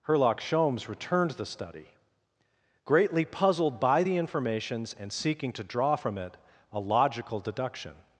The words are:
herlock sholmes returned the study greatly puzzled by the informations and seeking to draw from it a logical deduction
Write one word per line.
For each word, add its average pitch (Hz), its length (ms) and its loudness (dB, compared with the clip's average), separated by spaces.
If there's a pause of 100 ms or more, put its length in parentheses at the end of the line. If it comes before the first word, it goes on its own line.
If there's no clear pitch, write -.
herlock 135 320 4
sholmes 151 480 0
returned 175 440 0
the 110 140 -6
study 80 420 -12 (960)
greatly 165 400 4
puzzled 160 540 2
by 135 240 4
the 185 160 0
informations 120 800 -4
and 101 140 -10
seeking 151 420 -4
to 113 100 -10
draw 131 340 0
from 110 240 -2
it 90 180 -10 (360)
a 104 80 -4
logical 113 600 0
deduction 107 540 -6 (260)